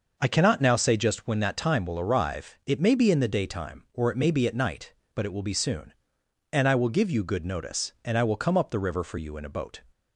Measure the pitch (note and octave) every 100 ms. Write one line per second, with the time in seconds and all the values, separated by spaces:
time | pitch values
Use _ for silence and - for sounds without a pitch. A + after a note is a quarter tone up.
0 | _ _ B2+ D#3 F#3+ - C3+ A#2+ - A2+
1 | A2 - - G#2+ G2+ - D#3+ C#3 F2 E2+
2 | F#2 B2 D2+ C#2+ - _ - C#3 F#3+ C4
3 | A3+ D#3+ A#2 G#2 F#2+ F#2 C#2+ C2+ _ -
4 | A#2+ A#2 D3+ D3 A#2 A2+ A#2+ C#2+ - _
5 | _ - G2+ G2 G2 G2 - E2+ - _
6 | _ _ _ _ _ D3 C3+ C3 A#2+ C3
7 | G#3+ B2 F2+ F#2 E2+ F#2 - - - _
8 | - A2+ A#2 G#2 - F#3 - G#2+ F#2+ E2+
9 | - F2 D#2 D2+ D2 D#2 - - - _
10 | _